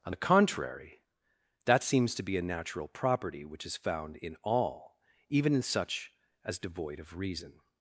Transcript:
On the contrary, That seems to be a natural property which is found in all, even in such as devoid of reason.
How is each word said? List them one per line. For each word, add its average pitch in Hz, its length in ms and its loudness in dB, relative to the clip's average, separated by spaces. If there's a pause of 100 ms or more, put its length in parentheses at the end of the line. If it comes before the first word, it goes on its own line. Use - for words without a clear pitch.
On - 100 -4
the 131 60 -4
contrary, 180 760 4 (680)
That 123 200 6
seems 123 320 2
to 107 80 -6
be 95 140 -2
a 90 60 0
natural 82 440 -4
property 87 580 -2
which 76 220 -12
is - 100 -8
found 78 400 -4
in 80 260 -10
all, 104 580 -2 (280)
even 147 240 4
in 127 100 2
such - 500 -4 (320)
as - 160 -6
devoid 82 400 -6
of 80 160 -14
reason. 90 440 -6 (200)